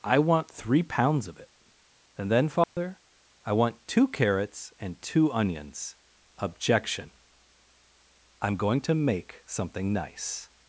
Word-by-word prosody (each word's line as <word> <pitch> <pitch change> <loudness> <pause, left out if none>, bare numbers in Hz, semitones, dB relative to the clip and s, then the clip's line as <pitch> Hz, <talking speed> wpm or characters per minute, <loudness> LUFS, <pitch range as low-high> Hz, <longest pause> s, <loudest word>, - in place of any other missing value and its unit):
I 130 - +5
want 160 +1 +4
three 135 +9 +2
pounds 140 - +2
of 85 - -14
it. - - -20 0.7
And 100 +1 -4
then, 125 +7 +5
father, 175 +3 0 0.5
I 105 - -1
want 115 +1 +1
two 250 +4 +5
carrots 100 - 0
and 90 -4 -9
two 155 -1 +3
onions; 90 -10 -3 0.4
objection - - 0 1.3
I'm 100 0 0
going 105 +8 +1
to 160 - +2
make 140 - -1
something 95 +2 -3
nice." 85 -8 -5
115 Hz, 130 wpm, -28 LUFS, 100-155 Hz, 1.3 s, I